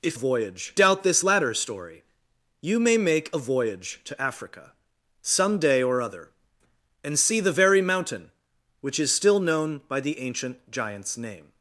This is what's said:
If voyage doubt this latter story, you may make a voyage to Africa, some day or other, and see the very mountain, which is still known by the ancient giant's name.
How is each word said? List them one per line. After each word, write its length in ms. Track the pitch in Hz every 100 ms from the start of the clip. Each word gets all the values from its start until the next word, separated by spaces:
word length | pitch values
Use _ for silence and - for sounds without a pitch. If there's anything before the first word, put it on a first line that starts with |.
If 160 | -
voyage 600 | 120 131 123 104 92 -
doubt 300 | - 190 190
this 200 | 190 165
latter 320 | 180 196 135
story, 480 | 110 - 98 87 80 _ _ _ _ _ _
you 200 | 160 226
may 180 | 233 226
make 320 | 185 156 156
a 60 | 156
voyage 640 | 123 131 117 92 92 - -
to 140 | 139
Africa, 520 | 135 - - - - _ _ _ _ _
some 380 | - - 190 208
day 240 | 156 131
or 180 | 127 127
other, 300 | 113 92 80 _ _ _ _ _ _ _
and 160 | 147 147
see 200 | - 220
the 120 | 190
very 280 | 165 190 196
mountain, 520 | 185 185 170 104 80 _ _ _ _ _
which 180 | 139 -
is 160 | 143
still 240 | - 202 202
known 440 | 170 156 156 147 _
by 120 | 135
the 180 | 139 151
ancient 400 | 127 123 127 127 _
giant's 480 | 131 107 101 98 -
name. 300 | 117 90 73 _